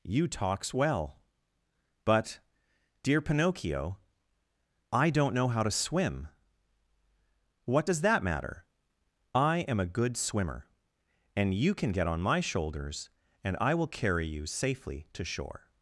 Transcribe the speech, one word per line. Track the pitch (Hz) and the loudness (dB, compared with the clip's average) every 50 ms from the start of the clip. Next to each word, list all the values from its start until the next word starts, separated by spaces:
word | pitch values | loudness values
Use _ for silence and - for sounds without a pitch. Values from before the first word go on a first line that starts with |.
| _ | _
"You | 87 95 143 175 | 0 2 2 2
talks | 156 - - 104 92 95 98 - - - | 0 -2 -2 0 0 0 -2 -4 -6 -2
well; | 127 139 160 139 90 76 73 - _ _ _ _ _ _ _ _ _ _ _ _ _ _ _ _ _ _ | 0 0 2 0 0 -2 -6 -8 _ _ _ _ _ _ _ _ _ _ _ _ _ _ _ _ _ _
but, | 110 110 110 113 - - - _ _ _ _ _ _ _ _ _ _ _ _ - | 4 4 4 4 0 -12 -16 _ _ _ _ _ _ _ _ _ _ _ _ 2
dear | 131 143 156 | 2 2 2
Pinocchio, | 147 - 151 147 156 185 180 - - 87 71 67 69 85 95 - _ _ _ _ _ _ _ _ _ _ _ _ _ _ _ _ _ _ | 4 2 2 4 4 2 2 0 -4 -2 -2 -2 -2 -4 -6 -10 _ _ _ _ _ _ _ _ _ _ _ _ _ _ _ _ _ _
I | - 120 147 170 | 2 2 2 4
don't | 139 151 143 135 123 | 4 4 2 2 2
know | 127 127 | 2 2
how | 127 117 113 107 | 2 2 2 0
to | 107 | 0
swim." | - - - - 156 180 185 110 69 65 73 78 _ _ _ _ _ _ _ _ _ _ _ _ _ _ _ _ _ _ _ _ _ _ _ _ _ _ _ | 0 -2 -4 -2 -2 0 0 0 -4 -6 -10 -12 _ _ _ _ _ _ _ _ _ _ _ _ _ _ _ _ _ _ _ _ _ _ _ _ _ _ _
"What | - 123 147 151 | 2 2 2 2
does | - 180 151 | 2 0 2
that | 160 208 226 190 - | 2 2 2 2 2
matter? | 92 80 69 64 - - - _ _ _ _ _ _ _ _ _ _ _ _ _ _ - | 0 -2 -2 -4 -8 -12 -14 _ _ _ _ _ _ _ _ _ _ _ _ _ _ 0
I | 127 139 156 165 175 165 | 2 2 2 2 0 0
am | - 123 101 | 0 0 0
a | 92 | 0
good | 87 87 113 117 123 120 | 0 0 0 0 0 0
swimmer, | - - - - 104 95 80 62 62 - _ _ _ _ _ _ _ _ _ _ _ _ _ _ | -4 -6 -2 -2 -2 -2 -2 -4 -8 -12 _ _ _ _ _ _ _ _ _ _ _ _ _ _
and | 101 101 98 95 | 0 0 2 2
you | 98 135 190 202 | 2 0 0 0
can | - - 120 | 0 -2 -2
get | 92 95 85 | 0 0 0
on | 85 82 82 | 0 0 0
my | 87 107 147 180 | 0 0 0 0
shoulders | 170 - - 95 78 76 71 71 71 73 76 - - - _ _ _ _ _ _ - | -2 -2 -2 -2 -2 -2 -4 -6 -8 -8 -8 -10 -14 -16 _ _ _ _ _ _ -4
and | 98 90 - | -4 -2 0
I | 110 131 135 | 0 0 2
will | 165 165 | 0 -2
carry | - - - - 104 87 85 82 | -4 -4 -2 0 2 2 2 0
you | 80 78 76 76 | -2 -4 -6 -8
safely | 78 - - - 131 131 - - - 71 69 - _ - | -6 -6 -2 -2 -2 -2 -4 -6 -10 -10 -10 -12 _ -10
to | - 92 | -10 -8
shore." | - - - 71 - - - _ _ _ _ | -6 -6 -8 -8 -10 -12 -16 _ _ _ _